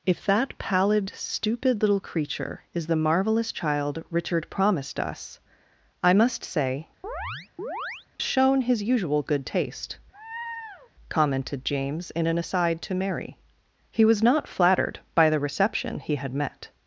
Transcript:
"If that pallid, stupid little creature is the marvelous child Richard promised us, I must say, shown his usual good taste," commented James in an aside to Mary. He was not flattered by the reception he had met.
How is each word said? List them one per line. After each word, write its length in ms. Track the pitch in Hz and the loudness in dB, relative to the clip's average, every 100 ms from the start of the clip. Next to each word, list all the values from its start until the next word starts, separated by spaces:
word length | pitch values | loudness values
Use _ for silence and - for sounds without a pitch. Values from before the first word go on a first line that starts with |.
"If 220 | - 175 | 0 0
that 320 | - 202 262 - | 2 2 0 -6
pallid, 540 | - 185 202 208 196 | -2 2 4 2 0
stupid 680 | - - - 208 233 262 220 | -8 -8 -4 -4 0 0 2
little 180 | 214 202 | 2 2
creature 640 | - 165 147 - - - _ | 0 -4 -2 -4 -6 -8 _
is 140 | 175 160 | -6 0
the 80 | |
marvelous 560 | 160 156 170 202 220 226 | 2 4 2 2 0 -2
child 520 | - 160 147 143 151 - | -4 -2 0 -2 -4 -4
Richard 400 | 170 - 170 - | -4 0 -2 -2
promised 500 | - 196 170 135 - | 0 2 2 -4 -6
us, 400 | - - - - _ _ _ _ _ _ | -6 -6 -14 -20 _ _ _ _ _ _
I 100 | 180 | 4
must 300 | 190 247 - | 4 4 0
say, 440 | - 160 131 135 - _ 415 605 932 - - - 453 807 1077 - _ - | -4 -2 0 -2 -8 _ -10 -8 -8 -10 -12 -12 -8 -8 -8 -12 _ -10
shown 400 | - - 262 269 | -4 2 4 4
his 220 | 240 233 | 2 0
usual 380 | 202 247 170 147 | 2 0 2 0
good 220 | - 143 | 2 -2
taste," 540 | 139 185 135 - - - - 807 880 906 932 932 880 719 508 _ - | 0 -2 -2 -6 -14 -14 -18 -18 -12 -10 -8 -10 -12 -18 -20 _ -6
commented 560 | - 147 135 131 135 | 0 0 0 -4 -8
James 460 | - 139 139 156 180 | -4 -4 -4 -6 -6
in 160 | 170 165 | -2 0
an 100 | 170 | 0
aside 460 | 170 180 170 170 | -2 -2 0 -2
to 120 | - | -4
Mary. 440 | 185 196 160 - - _ _ _ _ _ | -2 -2 -4 -8 -14 _ _ _ _ _
He 160 | - | 4
was 160 | 220 214 | 6 6
not 260 | 220 294 - | 6 4 0
flattered 520 | - 180 185 - - _ | 2 4 4 0 -4 _
by 160 | - 156 | 4 4
the 80 | 151 | 4
reception 600 | 139 - 208 - - 156 | -2 0 0 0 -4 -6
he 160 | - 143 | -4 -2
had 180 | 135 | -2
met. 340 | 135 147 - - _ | -4 -4 -6 -20 _